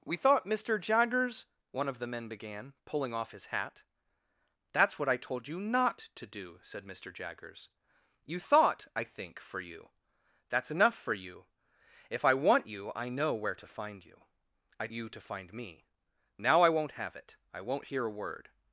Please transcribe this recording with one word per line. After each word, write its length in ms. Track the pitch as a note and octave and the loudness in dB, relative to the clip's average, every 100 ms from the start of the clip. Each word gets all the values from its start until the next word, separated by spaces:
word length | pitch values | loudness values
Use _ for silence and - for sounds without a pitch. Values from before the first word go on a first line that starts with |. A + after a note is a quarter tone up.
"We 140 | - E3 | -4 4
thought, 280 | C4 C#4 | 6 6
Mister 340 | F#3+ G#3+ - G#3+ | 4 -4 0 -2
Jaggers," 640 | E3+ A3 A#3 B3+ B3 A3+ - _ _ | 2 4 4 2 0 -4 -16 _ _
one 180 | B2+ C#3 | -2 -2
of 120 | A#2+ | -2
the 80 | A#2+ | -6
men 200 | A#2+ A2+ | -6 -6
began, 460 | G#2+ A2 G#2 C3 - | -10 -8 -10 -12 -18
pulling 280 | - D3+ C3 | -4 -2 0
off 180 | A#2 A2+ | -2 -6
his 160 | G2+ - | -10 -6
hat. 360 | G#2+ G#2 - _ _ _ _ _ _ _ _ _ | -4 -4 -10 _ _ _ _ _ _ _ _ _
"That's 260 | C#3+ G3 - | 4 4 4
what 120 | C#3 | 0
I 60 | |
told 320 | B2 - B2+ A#2 | 0 0 -6 -4
you 120 | E3+ | -6
not 500 | G#3 B3 B3+ - - | 0 2 2 -2 -14
to 100 | - | -14
do," 320 | G#2+ G#2+ F#2 F2 | -12 -10 -12 -14
said 220 | - G#2 | -12 -10
Mister 260 | G2 F#2+ F#2+ | -10 -12 -12
Jaggers. 580 | F#2 F2+ E2 E2+ F2 - _ _ _ _ _ | -8 -10 -10 -16 -16 -20 _ _ _ _ _
"You 140 | - F3 | -10 -10
thought! 480 | - D4+ A3+ - - | 4 6 6 2 -6
I 80 | A2 | -6
think 360 | A#2 - F2+ - | -6 -8 -12 -12
for 220 | - F#2+ | -10 -10
you; 300 | F2 E2 E2+ _ _ _ _ _ _ | -10 -14 -18 _ _ _ _ _ _
that's 220 | B2 - | -4 -2
enough 240 | D#3+ A3+ | 4 4
for 180 | - - | 4 -6
you. 320 | G#2 F#2 F2+ _ _ _ _ _ - - | -6 -6 -16 _ _ _ _ _ -20 -8
If 160 | A#2+ | 2
I 80 | C#3 | 2
want 320 | C3+ D#3+ C4 | 6 6 6
you, 260 | - G#2 G#2 | 2 -10 -8
I 140 | - B2 | -6 -6
know 260 | B2+ D#3 | -2 0
where 180 | A2+ G#2 | 0 -2
to 140 | F#2 - | -4 -10
find 360 | - G#2 G2+ | -10 -10 -10
you; 200 | F2+ F2+ _ _ _ _ _ _ | -18 -20 _ _ _ _ _ _
I 80 | A2 | -6
you 180 | A2+ A2+ | -6 -8
to 120 | G#2+ | -12
find 340 | - G2 F2+ | -10 -10 -8
me. 320 | A2 G#2+ D#2+ _ _ _ _ _ - | -12 -12 -16 _ _ _ _ _ -2
Now 260 | A2+ D#3+ | 4 8
I 80 | E3+ | 8
won't 280 | D#3+ D3+ - | 6 0 -4
have 180 | G2 - | -8 -8
it. 200 | - - _ | -18 -20 _
I 100 | F2 | -10
won't 280 | G2+ C#3+ - | -4 -4 -2
hear 160 | C3+ A#2 | -2 -2
a 120 | G#2 | -4
word." 320 | F#2 D#2 - _ _ | -6 -6 -14 _ _